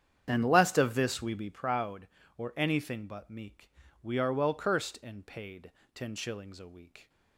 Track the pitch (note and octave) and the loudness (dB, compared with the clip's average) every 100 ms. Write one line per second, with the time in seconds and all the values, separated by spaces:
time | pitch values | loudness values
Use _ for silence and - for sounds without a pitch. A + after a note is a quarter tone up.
0 | _ _ - A#2+ A#2+ E3+ F3+ - B2+ A#2+ | _ _ 0 2 8 8 8 6 4 4
1 | B2+ - A2+ G#2+ G#2 - B2+ B2 A2 G2 | 0 0 -4 -4 -6 -6 -2 0 -2 -8
2 | F#2 _ - - A#2+ - D#3 D3+ C#3+ A#2 | -18 _ -20 -8 -6 0 2 2 0 -8
3 | G2+ G2+ - A2 G#2 - - - - _ | -6 -12 -12 -12 -12 -16 -20 -20 -20 _
4 | A2+ B2 B2+ C3+ D3 D3+ G3+ F3 - - | -2 0 2 2 0 2 0 0 -2 -10
5 | A#2+ G#2 - - G2+ F#2+ E2 _ _ - | -12 -14 -12 -12 -10 -12 -18 _ _ -10
6 | A#2+ G#2+ - G#2 G2 F#2 F2+ F2 F2 - | -8 -6 -6 -6 -10 -14 -16 -16 -20 -20
7 | - _ _ | -20 _ _